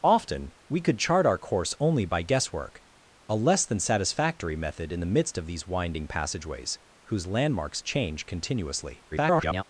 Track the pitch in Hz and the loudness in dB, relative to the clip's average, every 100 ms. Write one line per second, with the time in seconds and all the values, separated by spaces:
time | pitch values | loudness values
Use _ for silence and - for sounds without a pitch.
0 | 165 220 - 71 69 - _ 160 - 117 | 6 4 2 -6 -6 -14 _ 0 2 2
1 | - 180 156 92 - 101 82 - 151 151 | 4 6 6 4 0 0 0 0 2 2
2 | 90 87 85 85 - 78 65 - - - | 2 0 2 0 2 -4 -8 -14 -20 -20
3 | - - - 107 127 185 - 107 - 107 | -20 -20 -2 2 4 4 2 -2 2 2
4 | 95 - 156 - 85 78 78 - 82 87 | 2 0 0 0 -4 -4 -4 -6 -6 -4
5 | 87 120 165 - 82 85 92 90 87 80 | 2 2 2 -4 -6 -8 -4 -2 -2 -4
6 | 76 82 76 87 78 67 62 - - - | -4 -4 -4 -6 -8 -8 -8 -10 -14 -20
7 | - 110 87 107 151 107 76 - - 147 | -6 -4 -2 0 0 0 -4 -8 -4 -2
8 | 95 76 - 87 - 127 76 - 71 62 | -2 -4 -8 -8 -4 -4 -2 -6 -8 -14
9 | - - 156 165 - 90 | -6 0 2 2 2 -4